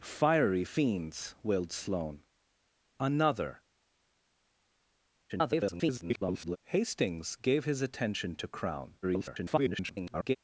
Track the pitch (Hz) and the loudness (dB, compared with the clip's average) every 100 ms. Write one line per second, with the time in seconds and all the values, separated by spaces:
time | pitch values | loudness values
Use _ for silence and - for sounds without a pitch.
0 | - - 151 160 117 92 90 - 135 95 | -14 2 4 6 4 4 2 2 2 2
1 | 80 - - - 110 95 87 - - 92 | -4 -8 -12 -6 0 2 0 -6 -2 -2
2 | 78 73 _ _ _ _ _ _ _ _ | -2 -8 _ _ _ _ _ _ _ _
3 | 135 147 156 107 73 62 _ _ _ _ | 0 4 2 2 -4 -6 _ _ _ _
4 | _ _ _ _ _ _ _ _ _ _ | _ _ _ _ _ _ _ _ _ _
5 | _ _ _ - 147 160 101 87 170 127 | _ _ _ 0 2 4 2 2 0 0
6 | 85 85 92 92 85 87 - 185 226 - | -4 0 0 -2 -4 -6 0 0 0 0
7 | 104 82 82 - 131 147 151 135 131 - | 0 0 -6 -2 0 2 0 -2 -2 -2
8 | 110 101 92 82 - - 92 73 64 - | -2 -2 -4 -6 -8 -4 -4 -4 -8 -4
9 | 92 90 - - - 151 135 95 92 - | 0 0 -2 -6 0 2 2 0 -6 -6
10 | 87 82 107 131 | -6 -4 -2 -2